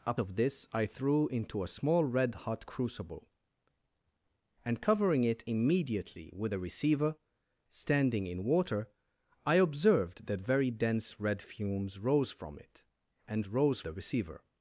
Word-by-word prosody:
A 120 - -2
of 95 -5 -3
this 135 +4 +1
I 110 -1 +1
threw 145 +7 +1
into 110 -4 -4
a 90 - -4
small 160 +7 +2
red 130 -3 +1
hot 110 0 -4
crucible; 125 -3 -6 1.4
and 120 -1 -2
covering 195 - +3
it 115 0 0
immediately 115 - -1
with 105 +3 -4
a 100 - -1
receiver, 150 - +1 0.5
standing 130 -9 +1
in 90 +1 -6
water, 120 - +1 0.6
I 150 - +4
observed 160 - +4
that 100 -2 -3
very 130 +4 +2
dense 115 -1 -1
red 105 -1 -1
fumes 100 -1 -5
rose 130 +5 +2
from 75 -4 -12
it, - - -23 0.4
and 110 -1 -3
rose 135 +5 +2
the 80 - -7
receiver. - - -3
115 Hz, 145 wpm, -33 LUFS, 105-145 Hz, 1.4 s, I